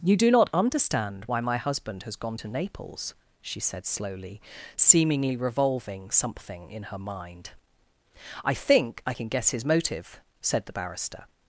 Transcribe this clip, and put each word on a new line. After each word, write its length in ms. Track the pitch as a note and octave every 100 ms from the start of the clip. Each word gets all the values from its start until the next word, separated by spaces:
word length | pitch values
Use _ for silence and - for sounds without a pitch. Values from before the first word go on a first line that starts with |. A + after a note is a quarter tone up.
"You 120 | F3 G3
do 140 | A#3
not 180 | A#3+ G3+
understand 720 | E3 A#3 D4+ - B2+ G#2 G2 A2
why 160 | A#2+
my 160 | A#2+ A#2+
husband 460 | C#3+ C#3 - F#2+
has 120 | A2+ -
gone 220 | A#2 A2+
to 100 | G#2+
Naples," 680 | B2+ G3 - F#2 - - - _ _
she 180 | - -
said 280 | - F2+ -
slowly, 540 | - G#2 F#2+ F#2 G2+ - - -
seemingly 640 | - - E3+ D#3+ C#3+ C3+ B2
revolving 760 | B2 A#2 C#3 C3 - F#2+ F#2+
something 600 | - A#2+ - - F2+ E2
in 120 | G#2+
her 140 | G2+ G2
mind. 520 | G2 F#2+ F2 F2 - - _ _ _ _ _ - - -
"I 80 | -
think 480 | - - C#4+ F#3+ - -
I 60 |
can 160 | - A2+
guess 220 | B2+ -
his 140 | A#2+
motive," 560 | B2+ E3 - E2+ - - _ _
said 260 | - A#2 -
the 60 |
barrister. 520 | G2 F2+ F2 - F2+ - _